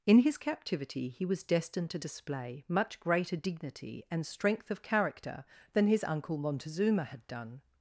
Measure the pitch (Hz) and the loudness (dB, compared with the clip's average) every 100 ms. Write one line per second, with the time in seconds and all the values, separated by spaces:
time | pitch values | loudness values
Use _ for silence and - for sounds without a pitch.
0 | - 226 269 285 294 311 - 156 139 135 | 10 8 8 0 -4 -6 -4 -6 -4 -6
1 | 127 123 185 185 - 170 - 185 170 165 | -6 -4 -2 -2 2 0 0 -6 -4 -6
2 | 147 - - 139 123 127 - 175 226 - | -8 -10 -8 -6 -6 -12 -2 -2 -2 -6
3 | 170 175 175 170 190 165 143 - 123 120 | 0 0 0 -4 -4 -6 -10 -10 -12 -12
4 | - 165 156 - 202 226 - 196 - 214 | -6 -6 -6 -2 0 0 -6 -10 -2 0
5 | 175 - - - - - _ 214 208 214 | 0 -4 -12 -12 -16 -20 _ 2 4 4
6 | - 156 - 151 147 139 156 160 214 208 | 2 -4 -2 -2 -2 -4 -6 0 2 2
7 | 135 127 - 120 113 127 _ _ | -2 -12 -12 -10 -10 -14 _ _